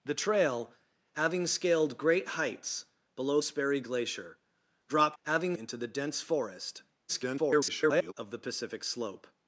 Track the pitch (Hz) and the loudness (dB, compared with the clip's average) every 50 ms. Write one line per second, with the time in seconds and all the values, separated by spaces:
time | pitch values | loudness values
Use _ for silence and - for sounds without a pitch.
0 | _ - 147 - - 196 214 208 175 143 123 117 113 - - _ _ _ _ _ | _ -4 -4 -2 0 2 4 4 4 4 2 -2 -6 -8 -12 _ _ _ _ _
1 | _ _ _ 151 156 160 175 180 175 160 - - - 180 170 160 156 147 120 - | _ _ _ 0 0 0 2 0 0 0 -2 0 2 4 4 4 4 2 0 2
2 | 139 160 170 185 - - - 165 156 123 - - - - - - - _ _ _ | 4 4 4 4 2 -2 -4 -2 -2 -2 -4 -6 -8 -8 -8 -8 -10 _ _ _
3 | _ _ _ - 131 139 143 151 147 - - 147 139 139 143 139 120 113 127 123 | _ _ _ -4 -2 2 2 2 2 2 -2 -2 0 0 0 0 -2 -2 -2 -2
4 | 120 - - - 92 85 - _ _ _ _ _ _ _ _ _ _ _ 147 151 | -2 -2 -6 -8 -10 -14 -18 _ _ _ _ _ _ _ _ _ _ _ 4 4
5 | 151 151 - _ _ 147 156 165 175 180 175 151 113 - - 120 120 113 101 139 | 4 4 2 _ _ 0 0 2 2 0 -2 -2 -4 -10 -6 -6 -6 -4 -4 -4
6 | 139 151 147 - - - 165 147 120 101 92 - - - - - - _ _ _ | -4 -4 -4 -6 -2 0 0 0 0 -4 -8 -10 -12 -12 -12 -14 -20 _ _ _
7 | _ - - - - 127 131 139 160 143 131 147 139 - - - - 156 139 170 | _ -8 -6 -4 -2 -4 0 0 2 4 4 4 4 2 -2 2 2 4 4 4
8 | 175 - - - 113 101 117 113 - 127 117 - 120 101 113 101 - - - 123 | 0 0 -8 -12 -10 -10 -10 -8 -8 -8 -6 -6 -6 -8 -8 -8 -6 -6 -6 -4
9 | 117 101 98 - - - _ _ _ | -6 -6 -8 -12 -20 -20 _ _ _